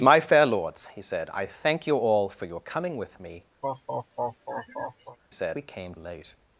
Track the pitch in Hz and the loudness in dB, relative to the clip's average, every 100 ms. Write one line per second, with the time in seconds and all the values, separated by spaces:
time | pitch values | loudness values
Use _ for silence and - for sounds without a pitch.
0 | 131 160 - 151 147 107 80 - - - | 10 8 8 6 6 2 -2 -8 -14 -16
1 | - 90 78 98 98 - 156 160 - 139 | -8 -6 -4 -6 -8 -2 -2 -2 0 0
2 | 113 107 98 - 90 85 - 160 180 139 | 4 2 2 -6 -10 -10 -8 -6 -6 -8
3 | 92 - 87 87 _ _ 139 131 - 127 | -10 -12 -16 -16 _ _ -8 -8 -8 -10
4 | - - 120 117 - 120 120 175 123 - | -8 -6 -6 -6 -10 -10 -10 -12 -12 -12
5 | - 120 _ - 90 80 - - 90 82 | -20 -20 _ -6 -6 -6 -10 -14 -12 -12
6 | 82 85 - - _ | -14 -14 -16 -20 _